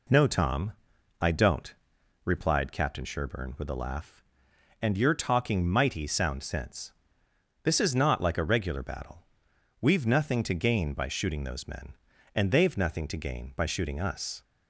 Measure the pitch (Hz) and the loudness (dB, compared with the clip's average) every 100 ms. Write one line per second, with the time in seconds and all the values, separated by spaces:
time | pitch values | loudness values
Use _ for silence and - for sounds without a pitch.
0 | - 139 139 - 73 67 104 - _ _ | 6 6 6 2 0 0 -4 -8 _ _
1 | _ _ 85 82 104 73 - - _ _ | _ _ 0 6 4 4 -6 -20 _ _
2 | _ _ - 87 87 71 69 - 73 - | _ _ -2 0 2 2 0 -2 -2 -4
3 | 67 - 69 - 64 65 71 64 62 69 | -8 -6 -6 -6 -8 -6 -6 -4 -4 -6
4 | - _ _ _ _ _ _ _ 110 95 | -10 _ _ _ _ _ _ _ -2 2
5 | 131 160 - 123 - 98 87 104 139 82 | 2 2 0 0 2 0 2 4 2 0
6 | 73 - 87 69 - 78 - - - _ | -6 0 -2 -2 -6 -6 -6 -12 -16 _
7 | _ _ _ _ _ _ - 160 180 127 | _ _ _ _ _ _ -2 0 2 2
8 | 147 123 87 82 78 113 92 67 64 65 | 2 2 0 0 0 0 0 -6 -6 -10
9 | - - _ _ _ _ _ _ 135 190 | -12 -18 _ _ _ _ _ _ 2 2
10 | 113 135 151 120 110 87 117 117 76 67 | 4 2 2 -2 0 0 2 2 0 -2
11 | 65 - 98 76 65 64 - - - - | -4 -2 -2 -2 -6 -8 -10 -12 -12 -18
12 | _ _ _ - 98 131 180 - 85 82 | _ _ _ -2 2 4 2 2 -2 -2
13 | 76 78 73 64 65 65 80 - 76 69 | -6 -6 -6 -8 -10 -4 -4 -2 -4 -2
14 | 92 - - - _ _ | -4 -4 -10 -12 _ _